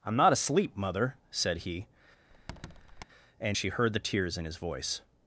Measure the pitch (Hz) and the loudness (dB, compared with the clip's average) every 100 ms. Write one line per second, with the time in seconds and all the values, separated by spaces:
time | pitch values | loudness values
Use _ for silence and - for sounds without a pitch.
0 | - 113 175 135 - 156 196 101 98 90 | 0 4 6 6 4 2 2 -2 -2 2
1 | 127 - _ - 98 85 90 87 107 _ | 0 -2 _ -2 0 0 -4 -6 -8 _
2 | - - _ - - - - - - - | -20 -20 _ -18 -16 -14 -16 -18 -20 -18
3 | - - - _ 110 101 95 - 117 104 | -20 -20 -20 _ -2 0 -2 2 2 2
4 | - 104 90 90 80 78 85 69 - - | 0 0 0 -2 -6 -6 -6 -6 -6 -8
5 | _ _ | _ _